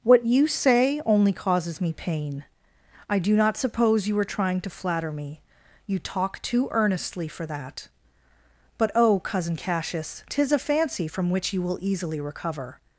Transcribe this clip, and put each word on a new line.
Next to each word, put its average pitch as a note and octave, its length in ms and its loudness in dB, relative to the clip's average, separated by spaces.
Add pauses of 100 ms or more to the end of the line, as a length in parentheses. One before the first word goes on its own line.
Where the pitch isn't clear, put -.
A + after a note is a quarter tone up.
"What A#3+ 220 8
you B3+ 220 4
say C4+ 580 2
only G#3 260 4
causes F3 480 -2
me E3 140 -2
pain. D3+ 520 -6 (600)
I G3+ 120 0
do G3 160 2
not G#3+ 200 4
suppose A3 520 2
you G#3 100 0
are G#3 80 0
trying F#3 360 -2
to F#3 80 -10
flatter E3 420 -4
me. D3 300 -10 (460)
You G3 120 -2
talk - 420 -4
too B3 300 0
earnestly F#3+ 560 -2
for - 200 -8
that. C#3 420 -10 (880)
But A3 180 2
oh, A3+ 240 6
cousin E3+ 380 -4
Cassius, E3 720 -6
'tis C#4+ 220 0
a C#4+ 80 4
fancy D4 480 -2
from F3 240 -2
which F#3 240 -2
you F#3+ 80 -2
will F3 200 -2
easily F3 380 -2
recover. D3 600 -8 (200)